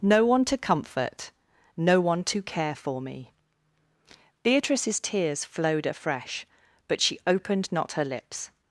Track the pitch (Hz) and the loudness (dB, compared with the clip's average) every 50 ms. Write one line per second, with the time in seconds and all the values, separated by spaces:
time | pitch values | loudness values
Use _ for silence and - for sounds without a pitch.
0 | 196 196 208 220 226 233 247 262 262 - 269 262 - - 175 151 - - - 131 | 6 6 6 6 6 4 4 4 2 0 0 -4 0 0 0 0 0 -4 -4 -4
1 | 127 - - - - - _ _ _ _ _ _ _ _ _ - 165 175 180 185 | -4 -4 -6 -12 -16 -16 _ _ _ _ _ _ _ _ _ 0 4 6 6 6
2 | 175 175 170 175 180 - - 208 190 - - 170 156 151 143 - - 147 131 131 | 4 2 0 0 -2 -4 -4 -4 -6 -4 -4 -4 -4 -4 -4 -6 -6 -6 -4 -4
3 | 131 131 135 131 127 - _ _ _ _ _ _ _ _ _ _ _ _ _ _ | -6 -10 -12 -14 -16 -18 _ _ _ _ _ _ _ _ _ _ _ _ _ _
4 | _ _ - _ _ _ _ _ _ 233 254 285 269 - 285 247 - 220 208 - | _ _ -20 _ _ _ _ _ _ 2 2 2 2 2 0 0 0 -2 -4 -4
5 | - - - 202 175 156 147 - - - - - 160 160 156 156 147 147 - - | -4 -2 -2 0 0 0 -2 -4 -8 -8 -4 0 0 2 2 2 0 -4 -6 -4
6 | - 160 143 123 - - - - - _ _ _ _ _ _ _ _ - 170 - | -4 -4 -4 -4 -6 -8 -10 -10 -12 _ _ _ _ _ _ _ _ -4 -2 0
7 | - - - - _ 175 185 190 _ - 202 190 190 - 180 160 - - - - | 0 -2 -2 -2 _ 0 0 0 _ -2 -2 -2 -2 -2 -2 -4 -4 -2 -4 -4
8 | 147 135 131 110 _ _ - - - - _ _ _ _ | -4 -4 -4 -8 _ _ -14 -14 -14 -14 _ _ _ _